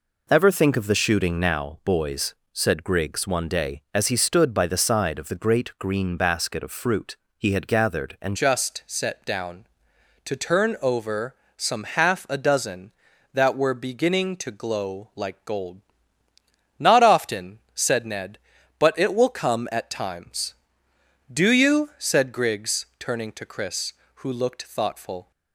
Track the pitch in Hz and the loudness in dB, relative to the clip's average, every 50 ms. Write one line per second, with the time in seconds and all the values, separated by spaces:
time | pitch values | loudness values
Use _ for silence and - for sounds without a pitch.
0 | _ _ _ _ _ _ 139 160 180 202 190 - 165 147 131 127 104 101 104 - | _ _ _ _ _ _ 4 6 6 6 6 6 4 4 4 2 0 2 0 2
1 | - - 110 98 92 87 85 85 90 87 80 76 71 71 78 - _ 101 92 82 | 4 2 2 4 2 0 0 0 0 0 0 -2 -4 -8 -12 -6 _ 0 0 0
2 | 78 73 69 71 - - _ _ _ _ _ - - 110 90 80 - - 92 85 | 0 -2 -4 -6 -6 -8 _ _ _ _ _ -2 0 0 0 0 0 0 0 0
3 | 78 71 - - - 98 90 85 82 78 90 87 76 69 71 76 _ _ - 101 | 0 -2 -4 -8 -4 -2 -2 -2 -2 -2 -2 -2 -2 -4 -8 -10 _ _ -2 -2
4 | 104 - 127 113 - - - 170 165 135 104 101 90 85 90 90 - - 117 107 | 0 0 0 0 0 2 4 4 2 4 2 0 0 0 0 -2 0 2 2 2
5 | 98 85 76 76 76 - 101 87 - 110 113 120 117 - - _ - 95 95 98 | 0 0 -4 -6 -8 -8 -8 -2 0 2 2 2 0 -6 -12 _ -4 -2 -2 -2
6 | 95 90 87 80 90 87 85 85 - - - 80 65 76 - - - 123 110 95 | -2 -2 0 0 0 0 0 0 -4 -6 -6 -8 -8 -8 -12 -6 -2 -2 -2 -2
7 | - - - _ _ _ _ _ - 104 98 95 - - 113 110 113 107 - 76 | -4 -8 -18 _ _ _ _ _ 0 0 0 0 -2 0 2 2 2 0 -2 -4
8 | 67 - - _ - 95 101 - 143 139 131 - - - _ - _ - - - | -8 -8 -12 _ -8 -6 -4 0 0 0 2 0 -2 -6 _ -12 _ -10 -8 -6
9 | - 113 - _ _ - 104 95 90 87 87 92 117 _ _ _ _ _ _ _ | -6 -6 -6 _ _ -6 -6 -6 -6 -8 -12 -16 -20 _ _ _ _ _ _ _
10 | _ _ _ _ _ - 139 123 - - 170 190 214 226 220 - - 131 123 120 | _ _ _ _ _ -8 -8 -6 -2 0 0 2 2 0 -2 -2 -2 0 0 0
11 | 104 110 107 104 113 131 _ _ _ _ _ _ - - 131 110 104 - - 160 | -4 -4 -4 -4 -6 -8 _ _ _ _ _ _ -6 -6 -6 -6 -8 -4 0 2
12 | 160 180 185 180 - - 135 139 127 147 143 135 117 110 90 92 95 - _ _ | 2 2 2 -2 -4 -8 -8 0 2 2 2 2 0 -6 -10 -12 -16 -20 _ _
13 | _ _ _ _ _ _ - 127 135 131 117 131 135 135 127 123 123 131 127 117 | _ _ _ _ _ _ 0 2 2 2 4 2 0 0 0 -2 -6 -10 -4 -2
14 | 165 170 185 185 185 190 185 180 - 127 104 101 - 113 110 104 101 98 95 98 | 0 2 2 0 0 -2 -6 -8 -10 -12 -10 -8 -6 -4 -2 -2 -2 -4 -8 -10
15 | 104 _ _ 101 101 98 92 _ _ - 107 101 92 87 92 98 _ _ _ _ | -14 _ _ -6 -6 -6 -6 _ _ -6 -6 -6 -6 -8 -12 -16 _ _ _ _
16 | _ _ _ _ _ _ _ _ _ _ _ _ _ _ _ _ 139 175 220 247 | _ _ _ _ _ _ _ _ _ _ _ _ _ _ _ _ 4 6 8 8
17 | 233 220 185 156 - - 117 98 90 90 104 113 _ _ _ - - - 139 120 | 8 8 6 6 2 -4 -8 -8 -8 -12 -18 _ _ _ _ -4 0 2 2 0
18 | 110 113 107 101 92 95 107 _ _ _ _ _ _ _ _ _ 147 160 - 160 | 0 -4 -6 -6 -8 -10 -12 _ _ _ _ _ _ _ _ _ 4 4 4 4
19 | 180 - 190 214 247 254 - - - 131 117 113 120 - 113 117 - _ - - | 0 2 4 2 2 2 2 -2 0 0 0 0 -2 -4 -4 -6 -6 _ -10 -8
20 | 117 95 87 87 - - - - - - _ _ _ _ _ _ _ _ _ _ | -8 -8 -8 -10 -14 -12 -8 -8 -8 -8 _ _ _ _ _ _ _ _ _ _
21 | _ _ _ _ _ _ 123 131 180 220 247 254 269 285 294 302 302 294 _ _ | _ _ _ _ _ _ 0 2 4 4 6 6 6 6 4 2 0 -2 _ _
22 | - - - 147 131 127 113 123 123 117 107 104 107 110 - - - _ _ _ | -6 0 2 2 2 2 -2 -2 0 0 0 -2 -4 -6 -6 -6 -6 _ _ _
23 | - - 123 117 113 107 _ - 107 _ - - 104 92 - - - - _ _ | -6 -6 -4 -4 -6 -10 _ -14 -16 _ -8 -8 -8 -6 -6 -6 -8 -8 _ _
24 | _ _ _ _ - 135 127 120 127 123 - - - - - - 110 101 - - | _ _ _ _ -8 -6 -4 -2 -4 -4 -4 -8 -18 -10 -4 -2 -2 -2 -4 -8
25 | - - 95 90 90 _ _ _ _ _ | -12 -12 -12 -12 -12 _ _ _ _ _